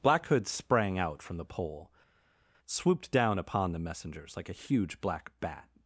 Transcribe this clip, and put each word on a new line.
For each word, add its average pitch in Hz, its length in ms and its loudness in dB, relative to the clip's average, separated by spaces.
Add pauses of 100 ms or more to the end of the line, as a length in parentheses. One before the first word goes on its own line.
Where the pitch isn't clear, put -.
Black 151 240 4
Hood 123 220 2
sprang 104 500 2
out 82 240 -2
from - 160 -10
the 82 80 -8
pole, 78 480 -8 (720)
swooped - 440 2
down 113 280 4
upon 92 340 0
the 82 60 -4
messengers 82 580 -8
like 85 140 -10
a 90 40 -10
huge 107 460 -2
black 82 400 -6
bat. 71 300 -8 (160)